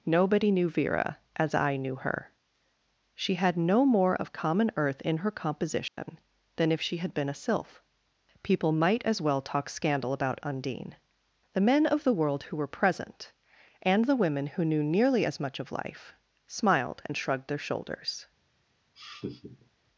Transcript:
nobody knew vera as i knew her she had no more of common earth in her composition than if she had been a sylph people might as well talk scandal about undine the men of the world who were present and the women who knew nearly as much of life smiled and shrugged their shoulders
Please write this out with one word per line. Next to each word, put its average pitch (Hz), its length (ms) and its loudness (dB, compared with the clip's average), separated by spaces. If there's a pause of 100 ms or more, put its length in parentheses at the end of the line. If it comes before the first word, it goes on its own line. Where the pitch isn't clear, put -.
nobody 196 440 4
knew 180 180 4
vera - 520 0 (160)
as 156 180 0
i 143 240 0
knew 135 200 -4
her - 360 -6 (800)
she - 220 -4
had 175 220 0
no 185 280 4
more 190 300 4
of - 180 -6
common 190 420 0
earth 139 260 -2
in 160 160 0
her 196 140 -2
composition - 880 -6 (380)
than 160 160 2
if 160 100 0
she - 160 -4
had 165 160 -6
been 143 160 -2
a 143 60 -6
sylph - 480 -4 (580)
people 175 300 2
might 170 340 2
as 220 160 0
well 143 220 0
talk - 260 -6
scandal 139 440 -2
about 135 300 -2
undine 135 540 -8 (560)
the 196 80 0
men 262 260 6
of 302 180 0
the 254 80 4
world 151 320 0
who - 120 -8
were 147 120 -2
present - 640 -2 (500)
and 196 220 4
the 277 100 2
women 151 320 2
who 170 180 -2
knew 156 200 2
nearly 208 420 4
as - 140 -4
much 139 200 -6
of 127 120 -8
life - 420 -10 (320)
smiled 151 640 0
and 147 100 -6
shrugged 131 300 -4
their 143 100 -4
shoulders - 680 -8 (1700)